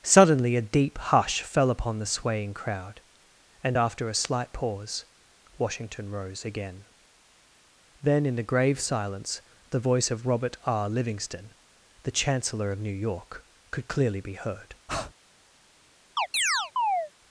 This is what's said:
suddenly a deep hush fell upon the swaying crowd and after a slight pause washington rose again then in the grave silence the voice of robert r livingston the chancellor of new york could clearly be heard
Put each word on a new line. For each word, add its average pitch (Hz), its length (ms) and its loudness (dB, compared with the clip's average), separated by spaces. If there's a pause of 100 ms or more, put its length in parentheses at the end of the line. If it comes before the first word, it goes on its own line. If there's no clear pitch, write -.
suddenly 139 520 8
a 120 80 2
deep 139 340 2
hush - 460 2
fell 135 260 2
upon 117 300 -2
the 107 80 -4
swaying 107 480 -2
crowd 98 460 -8 (640)
and 127 160 2
after 117 320 0
a 107 60 -6
slight - 380 -2
pause 107 540 -6 (520)
washington 110 500 -4
rose 98 360 -8
again 98 400 -8 (1160)
then 147 240 4
in 127 120 0
the 117 80 -2
grave 131 340 2
silence 101 640 -4 (280)
the 131 100 0
voice 127 320 2
of 117 120 -6
robert 123 400 0
r 107 240 0
livingston 107 640 -4 (520)
the 127 80 -4
chancellor 120 580 0
of 98 100 -4
new 104 140 -4
york 98 500 -6 (280)
could - 160 -6
clearly 110 320 2
be 98 140 -10
heard - 420 -10 (2500)